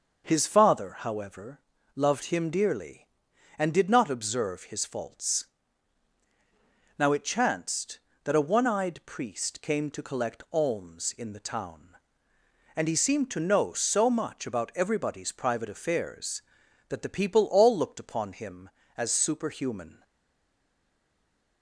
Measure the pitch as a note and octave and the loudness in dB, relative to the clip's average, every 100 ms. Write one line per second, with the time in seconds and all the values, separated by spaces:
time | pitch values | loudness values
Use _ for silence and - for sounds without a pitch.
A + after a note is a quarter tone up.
0 | _ _ - D#3+ - G#3 G#3+ D3 F#2+ - | _ _ 0 0 4 8 8 6 -2 -8
1 | A#2+ G#2+ G2 F#2+ G#2+ D3 _ _ _ - | -6 -6 -8 -12 -16 -16 _ _ _ 0
2 | C#3+ C3+ - E3+ E3 E3+ G#3 A#2+ D#2 C2 | 2 2 0 -2 0 2 0 0 -6 -16
3 | _ _ _ _ _ - D#3+ E3 F#3 A#3+ | _ _ _ _ _ -2 2 4 6 6
4 | F#3+ B2 G#2+ B2 G#2 F2+ - G#2+ - A2+ | 4 -2 -2 -2 -2 -6 -10 -8 -6 -6
5 | D#2+ _ - - - _ _ _ _ _ | -10 _ -4 -4 -6 _ _ _ _ _
6 | _ _ _ _ _ _ _ _ _ - | _ _ _ _ _ _ _ _ _ 0
7 | C#3+ D3 - A3 A#3+ F#2+ - - - - | 2 2 0 0 2 0 -4 -6 -8 -16
8 | _ _ - D3+ C#3+ G#3+ B3+ G3+ F#3 D#3 | _ _ 2 2 4 2 2 0 -2 -6
9 | - - A#2+ - - - - D3 D3+ C#3+ | -14 -8 -8 -6 -8 -8 -2 -2 -2 -6
10 | D3 C3 A#2 - - E3 D3 G#2+ F2 E2 | -6 -4 -4 -6 -4 0 0 -2 -8 -8
11 | - - A2+ G2+ - A#2 F#2 D#2+ D#2+ - | -8 -6 -10 -10 -6 -6 -6 -12 -20 -20
12 | _ _ _ _ _ _ _ - D#3+ D#3+ | _ _ _ _ _ _ _ -4 -2 0
13 | - D4 B3 E3+ E3+ G3 G2 - - G3+ | 2 2 0 -2 2 2 2 -2 0 2
14 | A#3+ A#3 F#3+ - C3 A#2+ A#2 - F#3 G#3+ | 4 2 -2 -8 -4 -4 -2 -2 0 0
15 | A#2 F#2+ F#2 - B2+ A#2+ A2 G2 - E3 | -2 -6 -10 -2 -2 0 -4 -6 -2 -2
16 | D#2+ G#1+ - - _ _ _ _ _ C#3 | -2 -8 -10 -10 _ _ _ _ _ -8
17 | C3+ - G3 G#3+ G3+ F#3+ A3+ G3+ B2+ - | -6 -4 2 4 6 8 6 6 -2 -4
18 | - A#2 G#2 - G#2 F2+ F#2+ _ _ - | -8 -6 -6 -8 -12 -12 -20 _ _ -6
19 | A#2 - - D3+ D#3 - C3 G#2 D#2+ - | -2 0 0 -2 -6 -4 -6 -6 -12 -20
20 | _ _ _ _ _ _ _ _ _ _ | _ _ _ _ _ _ _ _ _ _
21 | _ _ _ _ _ _ | _ _ _ _ _ _